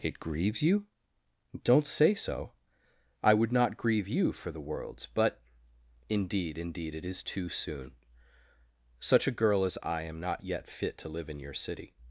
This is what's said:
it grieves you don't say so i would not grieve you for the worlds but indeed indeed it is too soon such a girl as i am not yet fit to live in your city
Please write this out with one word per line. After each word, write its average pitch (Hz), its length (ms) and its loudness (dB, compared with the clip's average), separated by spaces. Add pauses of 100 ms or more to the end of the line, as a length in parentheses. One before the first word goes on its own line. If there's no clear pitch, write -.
it - 180 -4
grieves 85 440 0
you 202 240 2 (760)
don't 139 220 6
say 190 300 4
so - 380 -4 (680)
i 107 140 6
would 110 160 2
not 123 260 2
grieve 110 300 0
you 107 240 0
for - 200 -8
the 78 80 -8
worlds 69 540 -6
but 110 280 2 (680)
indeed 92 480 0
indeed 82 380 -4
it 80 100 -6
is 92 160 -2
too 90 280 -4
soon 67 420 -4 (1080)
such - 280 4
a 139 40 0
girl 104 320 2
as 92 200 -2
i 80 180 -2
am 80 180 -8
not 87 240 -4
yet 90 240 -6
fit - 320 -6
to - 100 -10
live 78 200 -6
in 76 100 -8
your 71 140 -10
city - 400 -6 (160)